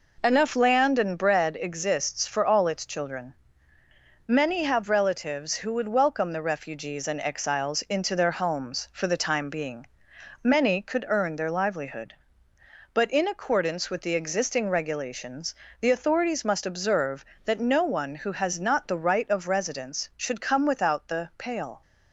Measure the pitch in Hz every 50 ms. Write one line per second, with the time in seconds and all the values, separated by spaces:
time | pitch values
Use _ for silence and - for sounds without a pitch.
0 | _ _ _ - - 240 247 277 302 - - 254 240 247 254 254 262 277 277 240
1 | 214 196 180 170 190 202 202 185 165 160 160 - - 180 165 160 165 202 175 143
2 | - - - - - - - 214 - 175 214 214 180 165 156 - - - - 160
3 | 147 139 135 131 123 127 127 _ _ _ _ _ _ _ _ _ _ _ - -
4 | _ _ _ _ _ - 233 269 294 320 370 359 311 277 269 233 202 196 214 208
5 | 202 196 180 - - 156 147 143 151 156 - - - 220 226 233 226 214 214 254
6 | 277 302 - - 190 175 165 160 156 165 151 - - 160 156 147 - 147 143 143
7 | 139 156 151 147 - 147 143 - - 147 143 139 139 143 151 - - _ 202 190
8 | 180 - 196 175 175 175 170 - 185 175 156 139 131 120 - - - - _ -
9 | 196 180 175 165 - 165 156 147 143 143 143 156 147 131 120 117 - _ _ _
10 | _ _ - - - - - - - 240 277 302 285 220 180 190 208 - - 254
11 | 214 - 214 208 190 165 156 151 160 160 165 180 190 208 190 160 143 135 - 117
12 | 113 - - _ _ _ _ _ _ _ _ _ - - - - - _ _ 226
13 | 233 226 254 285 339 403 392 - - - 247 196 170 165 165 180 - - 185 175
14 | - 180 170 165 165 156 156 196 254 - - 247 220 196 180 170 160 156 151 147
15 | 139 123 127 - - 123 127 143 170 - - - - - - _ - 240 254 254
16 | - 302 311 330 349 339 320 - - 214 202 - - 190 175 180 185 214 208 165
17 | 139 135 135 - - - - _ _ - 226 202 240 240 262 302 359 330 202 156
18 | 143 139 143 143 - 202 180 190 196 180 180 170 175 226 269 294 - - 185 165
19 | 160 175 185 220 240 - 208 190 170 175 190 196 185 180 139 135 127 131 147 -
20 | - - _ - - - 247 214 - - 269 277 285 294 262 - 190 165 151 147
21 | _ - 165 165 170 160 _ - - 240 247 208 156 127 - - _ _ _ _
22 | _ _